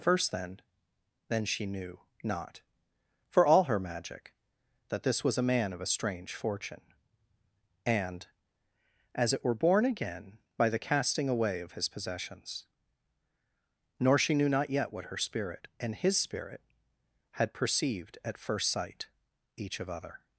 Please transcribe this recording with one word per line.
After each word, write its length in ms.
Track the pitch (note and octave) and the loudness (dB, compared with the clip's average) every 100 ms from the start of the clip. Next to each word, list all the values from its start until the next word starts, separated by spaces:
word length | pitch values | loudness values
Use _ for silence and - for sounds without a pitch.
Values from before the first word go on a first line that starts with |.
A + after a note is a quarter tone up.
First 300 | - F3+ - | 4 2 2
then 300 | F#2 F2+ F#2+ _ _ _ _ _ _ _ | -4 -6 -10 _ _ _ _ _ _ _
then 160 | A2+ | -2
she 200 | G#2 - | 0 -4
knew 360 | G2+ G2 F#2 F2 _ _ | -4 -4 -8 -12 _ _
not, 360 | A2 F#2 - - _ _ _ _ _ _ _ | -4 -4 -6 -14 _ _ _ _ _ _ _
for 180 | - D#3 | 4 8
all 200 | E3+ D3+ | 6 6
her 120 | G#2 | 0
magic, 560 | F#2 E2+ - - - _ _ _ _ _ _ | -2 -8 -8 -14 -16 _ _ _ _ _ _
that 160 | G#2 | -2
this 200 | C3+ A#2+ | 0 2
was 140 | C#3 A#2 | 2 2
a 100 | B2 | 2
man 240 | B2 G2+ | 2 0
of 100 | F2+ | -4
a 120 | F2+ | -4
strange 420 | - G#2+ F2+ F2+ | -2 -2 -4 -10
fortune, 600 | - A2+ G2+ - - _ _ _ _ _ _ _ _ _ _ - | -6 -4 -4 -8 -14 _ _ _ _ _ _ _ _ _ _ 0
and 420 | A2+ F#2 F2+ - _ _ _ _ _ _ _ _ | 0 0 -8 -14 _ _ _ _ _ _ _ _
as 200 | - A#2+ | 0 0
it 100 | C3 | 2
were 220 | B2+ A2+ E3 | 0 4 4
born 180 | G3 | 6
again 540 | B3+ G#3+ G#2 F2 F#2+ G2 _ - | 4 0 -4 -6 -12 -20 _ 2
by 140 | A2+ | 2
the 100 | A2 | 2
casting 480 | - D3 B2+ - C#3 | 0 0 2 0 0
away 320 | A#2+ A2 F2+ | 2 2 0
of 120 | F2 | -6
his 160 | - - | -6 -6
possessions: 800 | - F#2+ F2+ - F#2+ - - - _ _ _ _ _ _ _ _ _ _ _ _ _ | -4 -6 -6 -8 -12 -14 -14 -16 _ _ _ _ _ _ _ _ _ _ _ _ _
nor 180 | B2+ C#3 | 4 6
she 160 | - | 4
knew 140 | D3 C#3+ | 2 4
not 200 | C#3 C#3+ | 2 0
yet 220 | C3+ A2 | -2 -2
what 140 | F#2+ | -6
her 120 | - G2 | -8 -6
spirit 520 | - A#2 G2 E2+ - _ | -4 -4 -4 -8 -16 _
and 160 | A2+ | -6
his 220 | A2 F#3 G3 | 0 0 0
spirit 440 | - F#2 F2 - _ _ _ _ _ _ _ - | -4 -6 -10 -14 _ _ _ _ _ _ _ 0
had 140 | A2+ | 0
perceived 680 | - A#2+ - D3 G2 E2 - | 2 -2 0 0 -2 -6 -10
at 120 | A#2 - | -8 -8
first 320 | - G#2 - | -4 -2 0
sight, 380 | G2+ F#2 - - _ _ _ _ | -2 -6 -10 -16 _ _ _ _
each 240 | - G2+ - | -10 -8 -6
of 100 | F#2 | -6
other. 360 | E2+ E2 - _ | -8 -10 -16 _